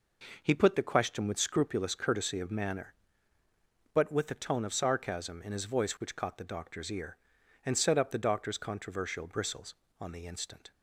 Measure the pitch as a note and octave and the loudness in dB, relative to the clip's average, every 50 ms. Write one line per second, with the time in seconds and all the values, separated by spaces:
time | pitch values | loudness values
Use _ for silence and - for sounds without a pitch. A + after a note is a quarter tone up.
0 | _ _ _ _ - - - - _ - D3+ - - F#3+ - - - - - C3 | _ _ _ _ -20 -18 -18 -4 _ 2 6 8 8 6 6 4 -2 4 4 4
1 | A#2 - - - G#2+ G2+ G2+ - - - - D#3 C#3+ - - G#2 F#2+ F2+ - - | 4 4 -2 -2 -2 -2 0 0 -2 2 4 2 2 4 2 -2 0 -2 -4 -2
2 | - - - G#2 - - - F#2+ F2+ F2 G#2+ G#2+ G2+ G2 F#2+ F#2+ F2+ - _ _ | 0 0 0 0 -2 -4 -4 -4 -4 -4 -4 -2 -2 -2 -4 -6 -8 -12 _ _
3 | _ _ _ _ _ _ _ _ _ _ _ _ _ _ _ _ _ _ _ D#3 | _ _ _ _ _ _ _ _ _ _ _ _ _ _ _ _ _ _ _ 4
4 | D3+ - D#3 D3 D3+ - C3 - - - C#3+ B2 A2 G2+ - - C#3+ B2+ C3 B2+ | 4 4 2 0 0 0 -6 -8 -2 0 0 0 0 -2 -2 2 2 2 2 2
5 | - - F#2 F2 F2 - E2+ E2+ - G#2 G#2 G2+ G2 G#2 B2+ B2+ G#2+ G2 - - | 0 -4 -4 -4 -6 -8 -10 -10 -8 -6 -6 -6 -4 0 2 2 2 2 -2 -6
6 | A2 - - - - F2+ - - G2+ F2+ G2+ E2+ E2 - - E2+ D#2+ F2+ G#2+ F#2+ | -8 -8 -4 -4 -4 -4 -4 -8 -10 -8 -8 -8 -8 -8 -10 -10 -8 -6 -6 -6
7 | E2 E2 - _ _ _ _ _ _ _ _ _ _ C3 B2+ - - F3 D#3 D3 | -6 -8 -12 _ _ _ _ _ _ _ _ _ _ -2 2 4 4 6 6 4
8 | C3 - - A2+ G#2+ A2+ G#2 G#2 - A2 G#2 - - - G#2 G#2 - - F#2 F#2+ | 4 2 0 0 2 2 2 2 -2 -6 -6 -6 -4 -6 -6 -6 -8 -6 -4 -4
9 | F#2 E2+ - - D#2+ F2 - G#2+ G#2 - - - - - - _ _ _ _ _ | -4 -4 -4 -8 -10 -4 -4 -4 -2 -2 -6 -8 -12 -16 -18 _ _ _ _ _
10 | G2+ F2 E2 E2+ E2+ F2 F2 - - - F2 E2+ _ - _ _ | -10 -10 -8 -10 -10 -10 -8 -8 -10 -10 -12 -20 _ -20 _ _